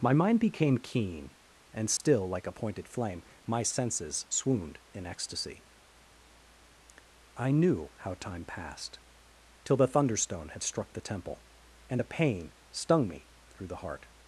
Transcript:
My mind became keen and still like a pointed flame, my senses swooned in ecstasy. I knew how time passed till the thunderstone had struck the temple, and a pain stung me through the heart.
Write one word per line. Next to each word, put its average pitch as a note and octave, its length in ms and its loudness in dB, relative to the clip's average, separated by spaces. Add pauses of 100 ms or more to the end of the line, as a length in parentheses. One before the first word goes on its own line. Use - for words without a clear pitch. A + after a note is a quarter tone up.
My B2 100 6
mind G3 260 6
became D#3 400 4
keen F2 500 -4 (420)
and A2 180 -4
still A2+ 380 4
like F#2 200 -4
a F2+ 40 -6
pointed G2 360 -6
flame, G2+ 360 -6 (220)
my A#2 180 0
senses A2+ 680 -2
swooned G#2 500 -2 (140)
in G2 120 -8
ecstasy. - 600 -10 (1700)
I C3 140 0
knew C#3+ 460 4
how F#2 180 -6
time F2 280 -8
passed - 560 -12 (640)
till C#3 140 4
the B2+ 100 6
thunderstone G#2+ 640 0
had - 140 -10
struck - 300 -6
the - 80 -6
temple, - 420 -8 (460)
and B2+ 120 0
a - 60 0
pain G2 480 0 (180)
stung D#3 360 4
me D2+ 200 -10 (240)
through G2 160 -10
the F2+ 100 -8
heart. D2+ 300 -8 (200)